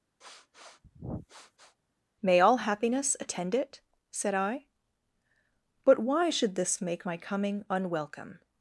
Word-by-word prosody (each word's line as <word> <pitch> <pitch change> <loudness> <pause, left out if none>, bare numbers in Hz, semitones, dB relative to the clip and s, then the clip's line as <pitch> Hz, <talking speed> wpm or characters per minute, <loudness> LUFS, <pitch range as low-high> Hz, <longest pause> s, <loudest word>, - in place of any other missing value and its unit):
'May 180 -3 +5
all 230 +7 +8
happiness 245 +5 0
attend 180 +3 -5
it!' 275 +2 -3 0.3
said 205 -2 -2
I. 215 +10 -2 1.2
'But 270 -1 +8
why 310 +8 +1
should 230 -9 0
this 180 +2 0
make 175 0 -6
my 170 -2 -5
coming 200 +2 -5
unwelcome?' 175 -6 -5
200 Hz, 105 wpm, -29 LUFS, 180-255 Hz, 1.2 s, all